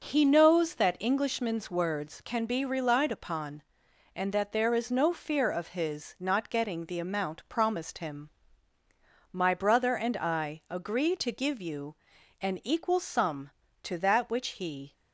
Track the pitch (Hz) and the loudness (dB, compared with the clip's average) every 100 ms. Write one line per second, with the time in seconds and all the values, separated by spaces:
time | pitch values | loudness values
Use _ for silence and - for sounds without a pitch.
0 | - 302 277 294 311 339 330 - 196 - | 0 2 6 8 8 8 2 2 0 2
1 | 226 269 277 - 233 226 - 180 170 151 | -2 0 0 -2 -2 -4 -2 -2 0 -2
2 | 151 - - 233 226 247 269 262 247 240 | -6 -12 -6 -4 -2 -2 -2 0 2 2
3 | 294 214 - 160 147 147 _ _ _ _ | 2 -4 -4 -6 -4 -10 _ _ _ _
4 | _ - 196 208 202 220 226 233 233 247 | _ -6 -2 -2 -2 0 2 0 0 2
5 | 311 339 - 294 226 156 170 180 160 151 | 2 0 -2 0 0 0 -6 -4 -4 -4
6 | - - 185 196 - 233 226 165 165 175 | -12 -8 -2 -2 0 -4 -2 -6 -6 -6
7 | 175 202 185 160 _ - 220 196 160 - | -4 -4 -4 -6 _ 0 0 0 -6 -8
8 | 160 147 151 _ _ _ _ _ _ _ | -8 -8 -14 _ _ _ _ _ _ _
9 | _ _ _ 180 180 180 196 240 247 247 | _ _ _ 0 2 2 4 4 4 0
10 | 240 233 170 160 151 156 _ 180 175 226 | -2 -2 -2 -2 -4 -8 _ -8 -4 0
11 | 311 370 247 - 277 254 175 147 143 - | 0 0 -4 -2 -4 -2 -6 -6 -8 -12
12 | _ _ _ _ 190 185 214 330 - 359 | _ _ _ _ -4 -4 -2 -2 2 0
13 | - - 185 143 139 _ _ _ - 175 | 0 0 0 -2 -10 _ _ _ -8 -2
14 | 190 220 226 240 - - 180 139 139 _ | 2 2 2 -4 -6 -8 -8 -6 -12 _
15 | _ | _